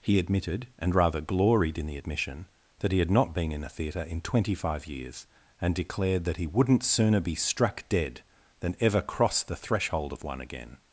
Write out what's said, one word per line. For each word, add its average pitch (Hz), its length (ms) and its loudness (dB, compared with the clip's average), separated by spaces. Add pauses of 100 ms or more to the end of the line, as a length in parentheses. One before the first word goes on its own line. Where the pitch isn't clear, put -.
He 101 180 4
admitted, 95 480 0 (120)
and 87 160 0
rather 85 260 4
gloried 92 560 2
in 76 80 -4
the 76 120 -6
admission, 73 520 -6 (320)
that 95 120 0
he 95 80 4
had 85 120 2
not 104 220 4
been 82 180 -2
in 73 120 -6
a - 60 -10
theatre 80 320 -6
in 80 200 -6
twenty 107 340 0
five 78 320 -4
years 64 400 -12 (340)
and 87 140 2
declared 92 500 0
that 85 120 -2
he 85 100 -4
wouldn't 120 360 4
sooner 110 360 4
be 82 160 -2
struck - 540 -2
dead 76 320 -2 (400)
than 87 180 -2
ever 104 220 4
cross - 420 0
the - 120 -6
threshold 78 580 -4
of 67 100 -10
one 67 180 -8
again. 62 360 -12 (160)